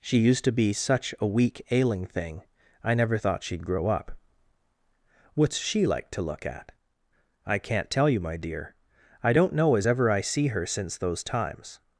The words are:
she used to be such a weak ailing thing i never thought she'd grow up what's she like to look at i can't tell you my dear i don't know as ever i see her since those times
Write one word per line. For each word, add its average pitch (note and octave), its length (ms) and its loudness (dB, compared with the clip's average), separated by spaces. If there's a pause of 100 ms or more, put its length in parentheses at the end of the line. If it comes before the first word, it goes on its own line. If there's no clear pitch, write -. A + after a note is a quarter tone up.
she - 140 0
used A#2+ 260 4
to C3 80 4
be A2+ 220 2
such - 460 -2
a G#2+ 80 0
weak A#2 440 0
ailing A#2 360 0
thing E2 340 -8 (420)
i A#2 120 0
never A#2 240 2
thought G2 260 -2
she'd E2 220 -6
grow E2+ 220 0
up - 260 -2 (1200)
what's D3 240 2
she - 280 0
like D#2+ 280 0
to G#2 100 -4
look D#2 240 -6
at - 260 -10 (760)
i G2+ 100 0
can't - 320 -4
tell C#3+ 180 2
you A#2+ 120 2
my E2+ 180 -4
dear D#2+ 380 -8 (480)
i A#2+ 100 4
don't D#3+ 220 4
know D#3 180 4
as G#2 140 2
ever B2 240 2
i G2+ 100 2
see C#3+ 280 0
her G2+ 180 -2
since - 320 -6
those F2 260 -2
times - 560 -6 (200)